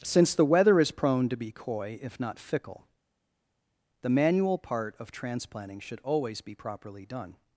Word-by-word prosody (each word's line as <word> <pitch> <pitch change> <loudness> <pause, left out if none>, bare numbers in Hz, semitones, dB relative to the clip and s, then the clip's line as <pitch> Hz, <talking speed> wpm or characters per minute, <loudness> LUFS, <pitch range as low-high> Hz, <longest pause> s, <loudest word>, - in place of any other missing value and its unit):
Since 175 -2 +5
the 165 - +5
weather 185 +5 +7
is 155 -2 +5
prone 130 -5 +1
to 125 - -4
be 115 -2 -10
coy, 110 -2 -8
if 120 -8 -10
not - - -6
fickle, - - -8 1.1
the 125 - -2
manual 180 +7 +3
part 115 -3 -6
of 115 - -14
transplanting 105 -6 -9
should 115 +2 -12
always 125 -8 -3
be 105 0 -15
properly 100 -2 -13
done. 125 0 -12
125 Hz, 165 wpm, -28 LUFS, 110-150 Hz, 1.1 s, weather